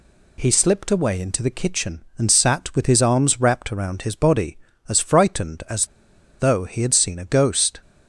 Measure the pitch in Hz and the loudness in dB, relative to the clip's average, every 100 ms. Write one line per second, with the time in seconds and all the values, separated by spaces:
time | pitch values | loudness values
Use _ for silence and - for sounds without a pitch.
0 | _ _ _ - 127 - 175 202 - 202 | _ _ _ -4 0 2 2 0 0 0
1 | 131 92 95 - 113 - - - - 82 | 0 -2 -4 -4 -4 -4 -6 -4 -8 -10
2 | - - 113 - 127 143 - - 131 120 | -16 -4 2 2 2 0 -2 -2 2 4
3 | 120 127 139 123 123 123 - 101 98 92 | 4 2 0 2 0 0 -6 -6 -6 -4
4 | 110 104 151 131 80 - - _ - 110 | -6 0 2 2 -2 -10 -20 _ -4 -4
5 | - 156 196 - 85 80 - 113 - _ | 2 4 4 0 -6 -8 -8 -6 -6 _
6 | _ _ _ _ 131 107 90 - 123 - | _ _ _ _ 0 0 -2 -4 0 0
7 | - 87 92 131 139 - - - - _ | 0 -6 -2 2 2 0 -4 -4 -20 _